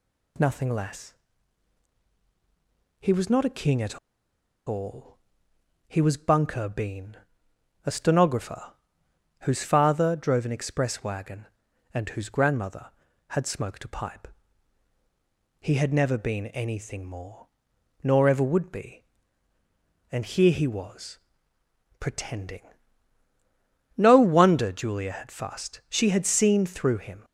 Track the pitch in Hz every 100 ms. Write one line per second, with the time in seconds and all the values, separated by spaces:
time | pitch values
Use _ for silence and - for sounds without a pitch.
0 | _ _ _ - 147 - 127 113 95 -
1 | - _ _ _ _ _ _ _ _ _
2 | _ _ _ _ _ _ _ _ _ _
3 | - 185 185 247 262 - 147 127 107 -
4 | _ _ _ _ _ _ - 101 98 131
5 | - _ _ _ _ _ _ _ _ 165
6 | 151 139 - 151 151 123 104 104 104 98
7 | 98 107 _ _ _ _ _ _ - -
8 | - 165 175 123 - - - _ _ _
9 | _ _ _ _ - 131 - 151 147 151
10 | 165 165 147 123 117 117 - - 127 -
11 | 104 98 98 101 107 _ _ _ _ 123
12 | 107 - 101 - 143 135 98 - - _
13 | _ _ _ - 131 - 101 - - -
14 | 101 - - - _ _ _ _ _ _
15 | _ _ _ _ _ _ - 139 147 147
16 | 139 123 113 107 104 127 117 110 - 98
17 | 92 90 90 107 - _ _ _ _ _
18 | 135 135 139 135 131 180 180 104 127 -
19 | _ _ _ _ _ _ _ _ _ _
20 | _ 123 110 - 185 147 143 104 92 -
21 | - - _ _ _ _ _ _ _ _
22 | - - - 107 92 95 - _ _ _
23 | _ _ _ _ _ _ _ _ _ -
24 | 214 262 214 160 185 156 107 92 117 101
25 | 95 - - - - - - - _ -
26 | 220 185 180 - 214 202 185 - 135 110
27 | - 95 _